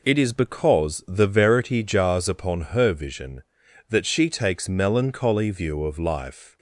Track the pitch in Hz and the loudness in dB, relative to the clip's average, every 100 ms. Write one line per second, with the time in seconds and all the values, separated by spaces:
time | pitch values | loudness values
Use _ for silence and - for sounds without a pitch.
0 | 131 143 127 120 123 - 160 92 78 76 | 2 2 2 0 -2 2 4 4 2 -6
1 | - 92 101 104 107 120 - 120 104 101 | -8 0 2 4 4 4 2 -4 0 2
2 | 92 90 90 90 95 87 78 117 120 78 | 2 2 -2 -4 -4 -4 -4 0 2 0
3 | 71 - 65 65 _ _ _ - _ - | -8 -10 -14 -14 _ _ _ -20 _ -2
4 | - - 160 - 104 90 - 92 98 117 | 0 0 0 0 -2 -2 -4 0 0 2
5 | 135 - 120 107 107 95 82 76 76 76 | -2 -2 0 0 0 -4 -6 -4 -4 -2
6 | 82 73 65 - - _ | -4 -4 -8 -16 -20 _